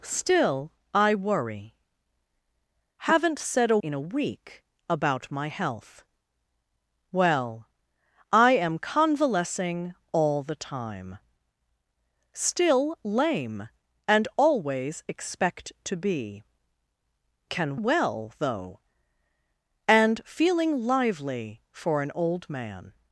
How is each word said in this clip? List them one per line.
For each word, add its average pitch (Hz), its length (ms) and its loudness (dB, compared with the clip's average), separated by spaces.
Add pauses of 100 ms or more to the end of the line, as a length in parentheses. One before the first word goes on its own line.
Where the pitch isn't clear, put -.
Still 175 680 0 (220)
I 208 220 4
worry. 123 600 -4 (1300)
Haven't 320 280 4
said 240 320 0
a 220 120 4
in 151 120 -4
a 139 60 -4
week 180 640 -6 (280)
about 143 420 0
my 143 160 -4
health. 143 560 -8 (1080)
Well, 135 540 2 (640)
I 240 200 8
am 170 260 2
convalescing 185 1160 0 (180)
all 147 300 2
the 147 140 -6
time. 104 640 -10 (1160)
Still 311 720 0
lame, 196 640 -2 (400)
and 214 280 4
always 151 720 0
expect - 680 -4 (100)
to 196 120 -6
be; 135 460 -4 (1080)
can 143 280 -2
well 185 640 0
though, 98 420 -4 (1080)
and 220 380 6
feeling 320 560 0
lively 143 800 -4 (100)
for 151 300 -2
an 143 120 -6
old 170 360 -4
man. 104 420 -10 (200)